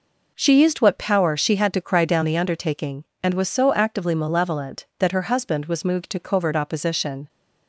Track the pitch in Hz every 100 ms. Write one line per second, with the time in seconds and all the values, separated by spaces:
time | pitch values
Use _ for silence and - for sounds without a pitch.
0 | _ _ _ - - 269 320 294 214 -
1 | - 202 175 151 - 202 208 185 - 180
2 | 165 165 160 160 180 165 160 147 147 139
3 | - _ 185 180 190 - 269 - 220 -
4 | 175 160 156 170 180 151 135 139 - _
5 | 175 185 175 247 - 151 156 170 180 180
6 | - 180 - 196 165 151 147 151 165 165
7 | 147 135 147 _ _ _